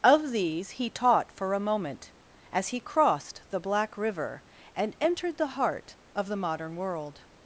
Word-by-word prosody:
Of 295 Hz, +1 st, +8 dB
these 180 Hz, -4 st, -1 dB
he 250 Hz, -2 st, -3 dB
taught 245 Hz, 0 st, +4 dB
for 190 Hz, 0 st, -2 dB
a 200 Hz, -, +2 dB
moment 200 Hz, -, -2 dB, 0.4 s
as 185 Hz, +1 st, +1 dB
he 250 Hz, -, -2 dB
crossed 290 Hz, -, +2 dB
the 190 Hz, -, -1 dB
black 205 Hz, +4 st, 0 dB
river 205 Hz, -7 st, -3 dB, 0.3 s
and 205 Hz, +2 st, -2 dB
entered 340 Hz, +1 st, +1 dB
the 310 Hz, -4 st, 0 dB
heart 255 Hz, -3 st, -1 dB, 0.2 s
of 205 Hz, 0 st, -1 dB
the 205 Hz, -1 st, -3 dB
modern 160 Hz, -1 st, -3 dB
world. 170 Hz, -6 st, -5 dB
205 Hz, 170 wpm, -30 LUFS, 180-250 Hz, 0.4 s, Of